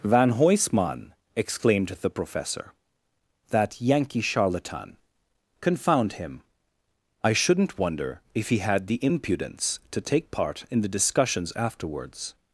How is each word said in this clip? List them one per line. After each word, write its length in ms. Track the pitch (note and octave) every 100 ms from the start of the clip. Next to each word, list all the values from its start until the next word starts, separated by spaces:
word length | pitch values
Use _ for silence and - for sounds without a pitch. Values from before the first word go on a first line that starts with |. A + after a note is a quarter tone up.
"Van 280 | G#2 A#2+ B2+
Huysman!" 800 | A2+ D#3+ G3+ - G#2 F2 B1 G#1+ _ _
exclaimed 540 | - - - A#2+ G2+ F#2
the 200 | F#2+ F#2+
Professor. 640 | - E2+ - - - - _ _ _ _ _ _ _ _
"That 300 | A2 G#2 -
Yankee 420 | A#2+ C#3+ C3+ A#2
charlatan, 760 | G#2+ B2 F#2+ F2+ - D2 G1+ - _ _ _ _ _ _
confound 540 | F3+ E3+ - D3 G#2
him! 280 | - D#2+ C2 _ _ _ _ _ _ _ _
I 100 | A2
shouldn't 440 | A2 - F3+ G3 -
wonder 440 | F2 D#2 C2 B1+ _
if 160 | A#2 G#2+
he 80 | A2+
had 300 | G#2+ G2 F#2+
the 120 | A#2
impudence 760 | C3+ E3+ - E2+ C2 - - - _
to 100 | A2
take 320 | - D3 -
part 320 | - D#2+ - -
in 120 | A#2+
the 60 | G#2
discussions 640 | G2 - - B2+ - E2+
afterwards." 800 | - A2+ - E2 D2 B1+ - - _ _